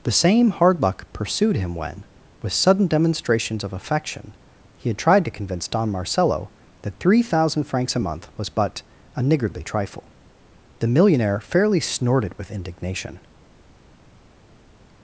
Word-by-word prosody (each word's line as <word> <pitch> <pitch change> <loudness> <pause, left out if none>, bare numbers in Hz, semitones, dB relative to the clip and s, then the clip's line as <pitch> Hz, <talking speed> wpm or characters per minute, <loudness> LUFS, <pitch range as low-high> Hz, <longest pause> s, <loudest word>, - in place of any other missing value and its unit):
The - - -1
same 220 +7 +5
hard 180 -1 +3
luck 95 0 -1
pursued 205 - 0
him 90 -4 -4
when, 80 -2 -9 0.4
with - - -5
sudden 195 +1 +5
demonstrations 155 -10 0
of 100 - -7
affection, 150 +11 -5 0.4
he - - -5
had 110 - -3
tried 180 - +5
to - - -5
convince 95 -4 -6
Don 110 -1 -2
Marcelo 95 -2 -1 0.3
that 105 - -9
three 210 +7 +5
thousand 160 -8 0
francs 130 -3 -2
a - - 0
month 85 -9 -5
was - - -5
but - - -3 0.3
a - - -4
niggardly 135 -5 0
trifle. - - -6 0.7
The 115 - 0
millionaire 120 - +4
fairly 180 - +2
snorted 125 -7 0
with 100 -3 -11
indignation. 95 -2 -8
125 Hz, 145 wpm, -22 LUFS, -, 0.7 s, same